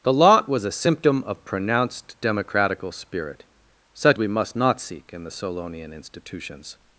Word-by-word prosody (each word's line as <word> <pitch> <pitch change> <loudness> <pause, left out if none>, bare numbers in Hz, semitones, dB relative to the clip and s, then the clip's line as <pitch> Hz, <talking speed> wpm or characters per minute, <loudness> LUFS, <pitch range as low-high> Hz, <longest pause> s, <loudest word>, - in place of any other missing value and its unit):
The 130 - +3
lot 175 +6 +7
was 130 -6 -1
a 100 - -3
symptom 150 - +1
of 100 - -8
pronounced 115 +6 -3
democratical 100 -3 -1
spirit, - - -10 0.5
such - - +4
we 110 -1 -1
must 110 +3 -3
not 130 +2 +1
seek - - -13
in 85 -1 -13
the 80 - -12
Solonian 85 -3 -9
institutions. 75 -2 -14
110 Hz, 155 wpm, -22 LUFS, 95-130 Hz, 0.5 s, lot